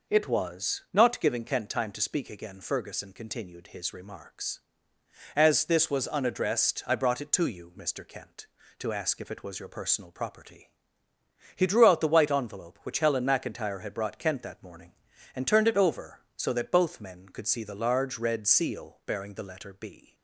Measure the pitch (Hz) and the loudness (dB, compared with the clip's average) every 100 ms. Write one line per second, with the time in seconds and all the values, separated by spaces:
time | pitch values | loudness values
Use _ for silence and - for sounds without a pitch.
0 | _ 208 208 113 90 90 - - _ - | _ 0 2 0 0 -6 -6 -6 _ 4
1 | 233 - 156 120 113 127 104 123 110 - | 4 6 0 0 -2 -2 -2 -4 -4 -4
2 | - 147 120 107 107 95 - 135 101 - | -4 -4 -6 -10 -10 -10 -2 -2 -2 -10
3 | 101 - 113 - 92 87 87 92 87 92 | -10 -12 -8 -6 -8 -12 -14 -8 -8 -8
4 | 98 92 78 - - - _ _ _ _ | -12 -14 -14 -10 -10 -10 _ _ _ _
5 | _ - - 147 156 143 - 165 - 139 | _ -20 -4 4 6 6 2 2 2 0
6 | - 147 131 - 107 113 - - - 123 | 0 0 -2 0 -2 0 0 -2 -2 2
7 | 127 123 147 - 160 90 85 104 87 - | 2 0 0 0 0 -2 -12 -8 -8 -8
8 | 90 123 - - - _ - _ 120 104 | -12 -16 -16 -20 -20 _ -20 _ -4 -2
9 | 95 - 107 110 98 95 95 - 92 - | -4 -4 -6 -8 -8 -8 -10 -6 -2 -2
10 | 90 - 113 - - - - _ _ _ | -2 -6 -6 -6 -20 -20 -20 _ _ _
11 | _ _ _ _ - - 180 208 220 165 | _ _ _ _ -20 0 2 8 8 8
12 | 151 160 147 143 117 98 85 - 131 - | 6 6 6 2 0 -8 -12 -10 -8 2
13 | 156 135 127 131 127 110 107 98 104 107 | 2 2 2 0 -2 -4 -4 -4 -6 -4
14 | 107 - 160 139 98 87 92 85 85 _ | -4 0 -2 -2 -6 -12 -16 -16 -18 _
15 | _ _ - 131 131 214 220 202 185 - | _ _ -12 -6 2 4 4 4 2 2
16 | 82 - _ - - 120 - 180 175 - | -12 -16 _ -6 -2 -2 4 4 4 -4
17 | 98 90 95 - 107 - 104 101 117 127 | -14 -14 -12 -8 -4 -4 -4 -2 0 2
18 | 135 117 113 113 107 - 160 95 78 - | 0 -2 -2 0 2 2 2 -4 -10 -14
19 | - 104 101 101 98 92 101 95 107 82 | -6 -6 -4 -8 -10 -10 -14 -12 -12 -12
20 | - _ | -20 _